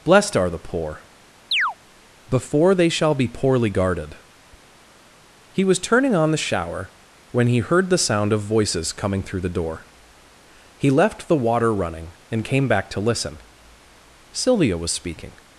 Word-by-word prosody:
Blessed 205 Hz, +5 st, +5 dB
are 90 Hz, -, +2 dB
the 85 Hz, -, -8 dB
poor, 80 Hz, -2 st, -8 dB, 1.2 s
before 150 Hz, +8 st, +3 dB
they 175 Hz, -3 st, +4 dB
shall 155 Hz, -1 st, +2 dB
be 130 Hz, -4 st, 0 dB
poorly 120 Hz, -1 st, +1 dB
guarded! 90 Hz, -5 st, -2 dB, 1.4 s
He 190 Hz, -, 0 dB
was 185 Hz, -1 st, +3 dB
turning 235 Hz, +3 st, +3 dB
on 155 Hz, -1 st, +3 dB
the 155 Hz, -, +1 dB
shower 155 Hz, -, -4 dB, 0.4 s
when 120 Hz, 0 st, +2 dB
he 120 Hz, 0 st, +2 dB
heard 180 Hz, +9 st, +2 dB
the 180 Hz, -, +4 dB
sound 105 Hz, -10 st, +1 dB
of 110 Hz, -, +2 dB
voices 105 Hz, -6 st, -1 dB
coming 100 Hz, -2 st, -3 dB
through 95 Hz, 0 st, -8 dB
the 95 Hz, -, -3 dB
door. 80 Hz, -3 st, -6 dB, 0.9 s
He 140 Hz, -, +2 dB
left 210 Hz, +10 st, +2 dB
the 170 Hz, -, +4 dB
water 115 Hz, -3 st, +1 dB
running 85 Hz, -3 st, -6 dB, 0.2 s
and 110 Hz, -1 st, -3 dB
came 135 Hz, -1 st, 0 dB
back 95 Hz, -3 st, +1 dB
to 95 Hz, -, -5 dB
listen. 115 Hz, +1 st, -2 dB, 0.9 s
Sylvia 165 Hz, -, +2 dB
was 85 Hz, 0 st, -3 dB
speaking. 85 Hz, -3 st, -8 dB
115 Hz, 155 wpm, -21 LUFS, -, 1.4 s, Blessed